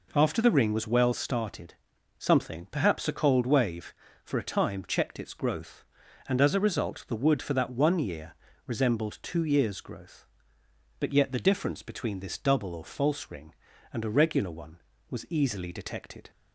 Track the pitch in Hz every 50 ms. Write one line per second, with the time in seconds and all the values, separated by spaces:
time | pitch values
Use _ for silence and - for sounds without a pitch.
0 | _ _ - 143 151 151 - - 214 240 185 143 117 107 104 110 - 107 113 120
1 | 123 123 120 - - - 135 117 113 98 - - 85 82 - _ _ _ _ _
2 | _ _ _ _ - - 170 139 - - 85 82 90 - - 147 143 208 - -
3 | - 165 139 - - 147 131 127 117 123 143 139 117 92 85 85 - - - _
4 | - - _ _ _ - - 120 - - - 208 180 113 98 95 92 - - -
5 | - - - - - - - - 135 123 101 80 78 - - - _ _ _ _
6 | - - - - - - 131 127 139 147 165 196 190 208 170 - 92 90 95 -
7 | - _ 120 107 123 156 156 127 - - 139 127 120 - 123 117 143 165 185 175
8 | 135 101 85 78 78 80 - _ _ _ _ _ _ - 120 107 131 123 120 104
9 | 110 107 - - - - - 170 165 156 143 143 127 104 98 - - - 95 90
10 | 90 - - - _ _ _ _ _ _ _ _ _ _ _ _ _ _ _ _
11 | 160 - 139 139 139 - 127 120 107 190 202 - - - - - - - 110 -
12 | - 110 101 95 98 92 - - _ 143 139 117 104 92 85 82 80 - - -
13 | 143 151 139 - - - 82 71 76 80 _ _ _ _ - - _ - - 120
14 | 107 110 107 135 160 156 - 147 104 92 80 80 78 78 82 - _ _ _ _
15 | _ _ 131 117 - _ 165 156 143 123 104 95 90 87 85 107 95 - - 104
16 | - - - - - - _ _ _ _